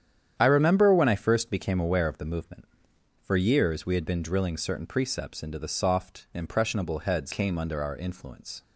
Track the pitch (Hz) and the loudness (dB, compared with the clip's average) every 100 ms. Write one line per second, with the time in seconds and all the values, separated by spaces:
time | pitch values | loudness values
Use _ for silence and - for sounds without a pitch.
0 | _ _ _ _ 123 143 156 190 208 185 | _ _ _ _ 4 4 4 6 6 6
1 | 135 101 - 113 - 98 - 92 85 90 | 4 2 2 0 0 -4 -2 0 2 2
2 | 80 73 78 85 - - - _ _ _ | 0 -2 -6 -6 -8 -18 -20 _ _ _
3 | _ _ - 95 95 143 92 80 - 90 | _ _ -2 0 2 2 2 0 -2 -2
4 | 80 87 78 95 92 82 - 87 82 131 | 0 -4 -2 -2 -2 -4 -6 -6 -4 -4
5 | 127 - 73 - 80 76 78 - 95 92 | -4 -6 -8 -10 -8 -2 -2 0 2 2
6 | - - _ 87 85 - 113 107 82 78 | -2 -20 _ -8 -2 0 0 -2 -2 -4
7 | - 87 69 - 101 85 80 76 73 69 | -2 -2 -2 -4 -2 -2 -4 -4 -4 -4
8 | 92 - 65 - - - _ | -8 -8 -14 -14 -16 -16 _